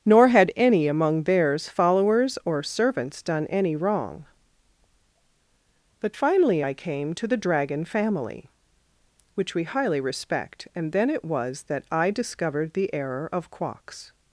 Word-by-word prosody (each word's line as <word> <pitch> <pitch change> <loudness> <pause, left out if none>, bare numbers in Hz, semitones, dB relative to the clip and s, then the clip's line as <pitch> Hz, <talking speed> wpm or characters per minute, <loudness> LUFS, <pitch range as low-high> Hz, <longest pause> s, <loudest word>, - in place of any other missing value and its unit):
Nor 225 +4 +9
had 205 -5 +7
any 220 -11 +5
among 155 +1 +1
theirs 160 -4 +2
followers 205 +8 +3
or 155 -4 -2
servants 220 - -2
done 155 -3 -2
any 190 -5 0
wrong. 195 +7 -3 1.7
But 215 -1 -5
finally 280 - +3
I 135 -1 -2
came 145 +1 -6
to 230 +6 -5
the 250 +2 0
Dragon 150 -6 -1
Family, 210 +2 -3 0.8
which 195 -2 -4
we 170 -1 -1
highly 245 - -1
respect, 130 -1 -5
and 160 -3 -5
then 210 +6 +2
it 300 - -3
was 140 -3 -5
that 140 -3 -4
I 165 +3 +2
discovered 160 -9 -4
the 195 0 -2
error 135 +2 -5
of 180 -2 -6
Quox. - - -10
170 Hz, 140 wpm, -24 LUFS, 150-210 Hz, 1.7 s, Nor